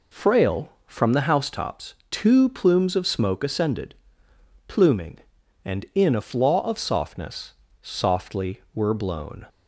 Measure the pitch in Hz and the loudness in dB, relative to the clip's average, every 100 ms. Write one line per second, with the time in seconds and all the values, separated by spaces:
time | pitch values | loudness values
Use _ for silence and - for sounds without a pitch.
0 | _ - 202 233 123 85 - _ _ - | _ -2 2 4 2 0 -8 _ _ -2
1 | 113 135 139 147 - - - - - - | 2 2 2 0 -2 -8 -8 -10 -20 -20
2 | _ - 214 262 262 - 185 180 185 185 | _ 0 4 6 4 2 2 4 2 -2
3 | 180 - 101 95 104 - 160 95 67 - | -2 0 0 0 -4 -2 -2 -2 -8 -16
4 | _ _ _ _ _ _ - - 180 107 | _ _ _ _ _ _ -8 4 4 4
5 | 80 - _ _ _ _ - 95 - 196 | -4 -16 _ _ _ _ -8 -8 -4 0
6 | 185 110 - 123 131 175 - 220 - 92 | 2 2 -2 0 2 0 -2 -6 -4 -4
7 | 76 - 78 - - _ _ _ - - | -4 -10 -12 -12 -18 _ _ _ -16 -4
8 | 101 90 - 101 92 95 _ 110 104 110 | 0 -2 -4 -6 -6 -8 _ -4 -2 -2
9 | 98 80 76 - - _ | -4 -6 -10 -14 -20 _